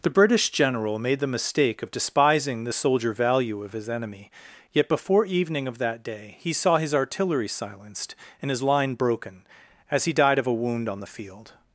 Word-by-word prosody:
The - - +2
British 210 +3 +5
general 115 -7 +1
made 125 +5 -1
the 140 - -1
mistake 120 -3 0
of - - -8
despising 145 -4 +2
the 120 0 -5
soldier 120 -1 +1
value 120 -2 0
of 105 - -13
his 110 0 -8
enemy, 105 -4 -8 0.4
yet 150 - +3
before 195 +7 +2
evening 170 -7 -2
of 125 -3 -8
that 115 -2 -3
day 105 -2 -11
he 170 - -3
saw 170 +1 +4
his 155 -1 -3
artillery 145 - 0
silenced 100 -1 -8 0.3
and 140 - -5
his 135 -1 -2
line 140 -1 +2
broken, 115 -7 -3 0.5
as - - +1
he 165 - 0
died 140 -3 +5
of 130 - -3
a 125 - +2
wound 115 0 -3
on 100 -1 -6
the 100 - -12
field. 105 0 -16
125 Hz, 195 wpm, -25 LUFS, 110-145 Hz, 0.5 s, British